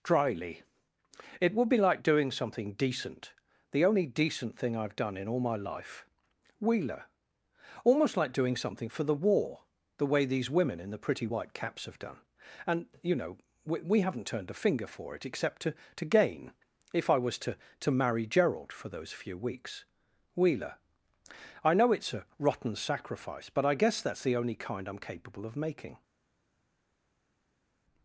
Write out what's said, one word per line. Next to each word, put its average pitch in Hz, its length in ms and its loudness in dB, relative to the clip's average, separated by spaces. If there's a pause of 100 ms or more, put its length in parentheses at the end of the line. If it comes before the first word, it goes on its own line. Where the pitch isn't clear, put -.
dryly. 113 600 2 (760)
It 175 140 2
would 226 160 2
be 240 80 6
like 190 260 4
doing 151 280 4
something 107 420 -4
decent, - 600 -4 (380)
the 147 140 4
only 196 200 4
decent 135 520 -2
thing 117 180 -2
I've 107 200 -4
done 104 220 -4
in 98 100 -6
all 120 120 -2
my 120 160 0
life, 90 500 -8 (540)
Wheeler, 185 460 -2 (800)
almost 277 320 6
like 143 160 0
doing 127 220 2
something - 340 -6
for - 140 -4
the 147 120 2
war, 147 480 2 (340)
the 147 80 2
way 143 200 4
these 131 240 -2
women 139 300 2
in 92 100 -8
the 104 80 -6
pretty 143 300 -2
white 107 280 -4
caps - 320 -8
have - 140 -14
done, - 200 -12 (460)
and 170 220 -2 (160)
you 170 120 2
know 90 220 -4 (280)
we, 156 160 -4
we 190 200 2
haven't 139 260 -2
turned 95 220 -6
a 95 60 -10
finger 123 320 0
for 73 280 -10
it - 100 -12
except - 380 -4
to, 151 120 -2 (220)
to - 80 -6
gain, 156 480 2 (400)
if 170 160 0
I 151 80 6
was 123 220 0
to, - 180 -6 (240)
to 147 100 0
marry 123 340 2
Gerald 107 460 2
for - 160 -14
those 90 240 -10
few - 260 -10
weeks, - 480 -8 (500)
Wheeler. 175 440 0 (840)
I 160 120 4
know 233 180 6
it's - 200 -2
a, 101 120 -8 (140)
rotten 135 360 0
sacrifice, - 760 -6
but 135 160 0
I 143 100 4
guess 214 260 2
that's - 220 -4
the 123 140 2
only 120 180 0
kind 98 320 -6
I'm 101 120 -8
capable 101 460 -10
of 113 120 -8
making." 147 400 -8 (2000)